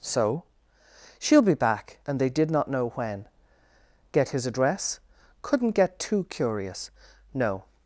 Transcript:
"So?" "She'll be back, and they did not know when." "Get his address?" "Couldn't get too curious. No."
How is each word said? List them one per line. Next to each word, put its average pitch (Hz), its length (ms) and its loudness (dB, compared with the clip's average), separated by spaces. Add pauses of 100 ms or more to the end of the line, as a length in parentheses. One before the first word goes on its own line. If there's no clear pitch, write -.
"So?" 120 420 -2 (760)
"She'll 302 220 6
be 202 120 4
back, 113 520 -2
and 139 140 -4
they 131 100 2
did 156 220 0
not 147 180 0
know 127 200 -2
when." 104 380 -8 (840)
"Get 139 180 2
his 127 160 -4
address?" 131 540 -2 (420)
"Couldn't 240 300 0
get 185 280 2
too 196 300 -2
curious. 104 640 -4 (420)
No." 107 320 -2 (200)